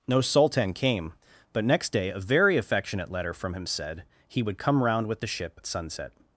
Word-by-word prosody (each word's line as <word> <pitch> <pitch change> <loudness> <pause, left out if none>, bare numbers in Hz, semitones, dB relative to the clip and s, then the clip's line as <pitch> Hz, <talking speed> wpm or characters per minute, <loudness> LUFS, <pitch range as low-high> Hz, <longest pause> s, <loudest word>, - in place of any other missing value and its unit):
No 130 0 +4
sultan 130 -5 +4
came, 95 -8 -1 0.4
but - - 0
next - - +2
day 95 - 0
a 100 - -7
very 150 - +5
affectionate 90 -4 -2
letter 90 -2 -4
from 90 +1 -7
him 90 -1 -9
said - - -4 0.2
he 125 - -2
would 105 -5 -4
come 140 +2 +2
round 115 -1 +1
with 115 0 -4
the - - -5
ship - - -6
sunset. 80 -2 -6
110 Hz, 200 wpm, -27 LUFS, 90-130 Hz, 0.4 s, very